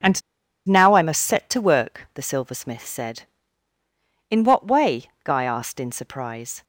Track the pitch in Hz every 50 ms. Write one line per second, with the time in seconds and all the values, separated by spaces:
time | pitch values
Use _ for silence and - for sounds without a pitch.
0 | - 190 185 - _ _ _ _ _ _ _ _ _ 190 196 190 185 196 208 190
1 | 165 160 147 - - - 226 - _ _ - 254 208 185 151 131 113 - _ -
2 | - _ _ - 135 - - 135 127 - 127 - - 131 120 - - - - -
3 | 120 113 113 - - _ _ _ _ _ _ _ _ _ _ _ _ _ _ _
4 | _ _ _ _ _ _ 220 226 220 247 262 - - 202 254 294 302 208 131 117
5 | - _ _ _ _ - 143 131 127 127 120 117 110 - - - 131 123 - -
6 | 120 _ - 139 127 117 117 113 117 - - - _